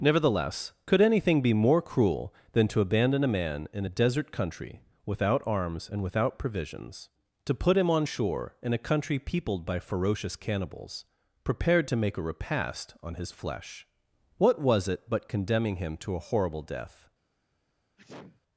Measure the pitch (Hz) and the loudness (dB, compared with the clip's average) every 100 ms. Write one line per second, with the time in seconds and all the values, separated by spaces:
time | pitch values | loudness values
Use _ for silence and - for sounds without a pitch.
0 | 139 156 147 98 71 - - _ - 185 | 4 4 4 2 0 -6 -14 _ 0 4
1 | 214 220 180 156 123 107 113 165 - - | 6 4 4 4 4 4 6 4 2 2
2 | 104 67 62 _ _ 117 107 113 95 107 | 4 2 -6 _ _ 2 2 2 2 2
3 | 127 139 139 98 82 73 76 101 98 90 | 2 2 0 0 -2 -4 -6 -6 -4 2
4 | 120 131 139 - 87 - 58 - _ _ | 2 2 -4 -4 -4 -4 -12 -14 _ _
5 | - 98 101 131 - 104 87 82 - 104 | -8 -2 0 0 0 -2 -2 -6 -6 -6
6 | 95 110 120 - 135 101 73 50 57 - | -2 0 -2 -2 -6 -6 -8 -10 -14 -16
7 | - _ _ _ - 127 175 190 175 160 | -20 _ _ _ -6 0 2 4 4 2
8 | 151 - 104 69 60 _ 123 117 - 156 | 0 -2 -2 -2 -6 _ -4 -4 0 -2
9 | - 139 - 175 - 95 80 90 - 95 | 0 -6 -2 -4 -2 -4 -4 -6 -4 -2
10 | 95 107 95 - - 101 90 - - - | 0 -2 -6 -8 -6 -4 -6 -10 -14 -16
11 | - _ _ _ - 123 165 175 147 117 | -18 _ _ _ -6 0 2 2 2 0
12 | 104 - 82 - - 147 64 - - - | 0 -2 -6 -6 -6 -4 -4 -8 -16 -14
13 | 82 82 87 - 82 62 - - - _ | -12 -8 -10 -8 -8 -8 -12 -20 -20 _
14 | _ _ _ _ 208 240 135 107 92 90 | _ _ _ _ 2 4 4 2 2 -4
15 | - 113 - 104 95 113 113 90 85 80 | -2 -4 -2 -4 0 0 0 -2 -6 -6
16 | - 87 - 113 90 78 71 65 58 _ | -6 -6 -2 -2 0 -4 -8 -10 -10 _
17 | _ _ _ _ _ _ _ _ _ _ | _ _ _ _ _ _ _ _ _ _
18 | - 151 - _ _ | -20 -20 -20 _ _